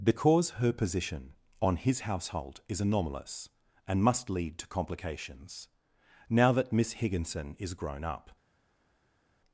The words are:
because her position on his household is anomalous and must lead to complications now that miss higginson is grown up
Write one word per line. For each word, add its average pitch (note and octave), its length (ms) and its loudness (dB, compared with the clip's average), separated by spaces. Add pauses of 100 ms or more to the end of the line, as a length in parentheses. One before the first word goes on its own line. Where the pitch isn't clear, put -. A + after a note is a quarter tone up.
because D#3 480 6
her A#2+ 220 2
position F2 600 -2 (280)
on F#2+ 140 4
his B2+ 260 0
household F2 680 -6
is F#2 120 -4
anomalous G2 680 -2 (360)
and F#2+ 160 2
must A#2+ 280 2
lead E2+ 300 -4
to - 80 -14
complications D#2+ 1000 -8 (640)
now A#2+ 220 6
that B2+ 200 0
miss A2+ 220 2
higginson E2+ 640 -4
is F#2 160 -8
grown D2+ 300 -8
up D#2+ 260 -8 (1200)